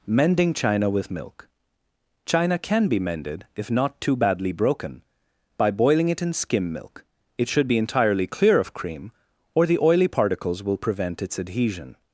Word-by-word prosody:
Mending 165 - +3
China 105 -3 +1
with 100 -1 -2
Milk. - - -11 0.8
China 175 +1 +2
can 215 +4 +1
be 105 - +1
mended 80 -4 -6
if 105 +1 -7
not 135 +4 -1
too 140 - +1
badly 95 -6 0
broken, 70 -6 -2 0.5
by 105 - +3
boiling 150 +11 +3
it 170 +1 -2
in 170 -1 -2
skim 95 - -1
milk, - - -13 0.3
it 120 - 0
should 140 +1 +1
be 120 - +3
entirely 105 -3 +1
clear 205 - +4
of - - -2
cream, 80 -5 -9 0.4
or 165 +1 +4
the 170 0 +2
oily 170 +4 +5
particles 95 - -1
will 100 -1 -1
prevent 95 -5 -4
its 95 - -5
adhesion. 90 - -4
110 Hz, 170 wpm, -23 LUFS, -, 0.8 s, oily